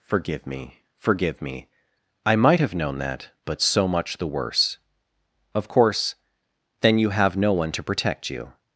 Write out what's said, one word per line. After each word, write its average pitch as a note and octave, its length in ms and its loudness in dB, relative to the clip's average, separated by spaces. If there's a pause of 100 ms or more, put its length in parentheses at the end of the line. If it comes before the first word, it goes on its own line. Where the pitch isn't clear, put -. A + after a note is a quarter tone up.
Forgive D#2+ 440 -4
me, C2+ 360 -12 (140)
forgive F2 460 0
me; C2 260 -10 (580)
I A2 100 4
might C#3+ 260 4
have C3+ 160 -2
known C#2+ 240 -4
that, C2+ 300 -6 (160)
but D#2 160 -6
so G2 260 2
much F2 320 -2
the F2 80 -4
worse. C#2 520 -4 (760)
Of G#2+ 140 -2
course, - 460 2 (680)
then A2 180 4
you A2 100 4
have G2 280 2
no G#2 160 2
one E2 200 0
to - 100 -10
protect - 460 -4
you. A#1+ 240 -10 (240)